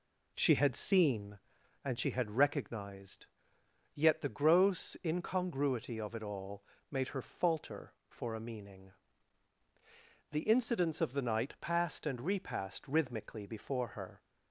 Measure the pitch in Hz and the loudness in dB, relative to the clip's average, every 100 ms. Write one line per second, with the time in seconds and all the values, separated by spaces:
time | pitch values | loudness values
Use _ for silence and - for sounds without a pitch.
0 | _ _ _ - - 147 139 - - 190 | _ _ _ -2 4 4 4 0 2 4
1 | 160 113 101 101 _ _ _ _ 139 123 | 4 2 -6 -14 _ _ _ _ -4 -2
2 | 135 117 107 107 139 147 110 110 101 98 | -2 0 -2 4 4 4 -4 -6 -6 -10
3 | 98 - - _ _ _ _ _ _ - | -12 -14 -18 _ _ _ _ _ _ 4
4 | 156 - 135 104 151 175 196 180 - - | 4 4 -4 2 6 6 4 0 -10 -4
5 | - 175 - 185 180 135 143 123 - 110 | -2 -2 0 -2 -2 0 0 0 -2 -4
6 | 107 110 104 101 98 101 _ _ _ 135 | -4 -4 -4 -6 -6 -10 _ _ _ -2
7 | 131 135 - - 175 160 - 104 101 _ | -2 -4 -8 0 0 0 -4 -10 -10 _
8 | _ - 120 110 117 110 101 95 95 - | _ -6 -4 -4 -4 -8 -10 -14 -18 -20
9 | _ _ _ _ _ _ _ _ _ - | _ _ _ _ _ _ _ _ _ -20
10 | - _ _ 151 185 247 - 202 165 151 | -20 _ _ -2 4 4 4 2 2 2
11 | 147 139 123 110 113 - - 170 170 - | 0 0 2 2 0 -6 -2 0 0 -2
12 | 151 123 143 202 - 117 95 - - 151 | -4 -2 -2 -2 -2 -4 -4 -8 0 0
13 | 139 117 - 113 98 110 - 131 120 - | 2 -4 -6 -10 -6 -8 -4 -2 -2 -4
14 | 98 101 _ _ _ | -8 -10 _ _ _